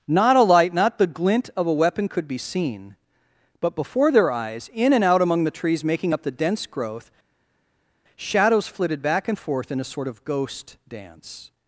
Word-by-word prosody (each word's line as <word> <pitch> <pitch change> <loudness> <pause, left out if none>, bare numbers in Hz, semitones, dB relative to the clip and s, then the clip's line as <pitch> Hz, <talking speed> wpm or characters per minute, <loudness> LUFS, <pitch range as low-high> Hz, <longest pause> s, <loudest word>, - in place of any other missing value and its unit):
Not 200 - +5
a 260 - +8
light, 175 -5 +6
not 195 +6 +1
the 200 -3 +4
glint 190 - -1
of 180 -2 -2
a 165 - +2
weapon 175 +6 0
could 175 -5 -5
be 130 -3 -6
seen. 115 - -6 0.6
But 170 0 -2
before 255 - +1
their 225 -7 +5
eyes, 115 -1 -7
in 240 +4 +2
and 250 -6 +4
out 180 0 +4
among 170 -2 +2
the 155 - -1
trees 165 -1 -3
making 160 +2 -1
up 155 - -2
the 140 - -4
dense 160 +11 -3
growth, 115 -3 -9 1.0
shadows 215 +1 +2
flitted 165 -7 -4
back 160 +8 -1
and 215 -3 -2
forth 140 -5 -6
in 130 - -3
a - - -5
sort 135 +1 -7
of 115 -5 -12
ghost 140 -3 -6
dance. 95 -9 -16
165 Hz, 195 wpm, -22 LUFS, 135-195 Hz, 1.0 s, a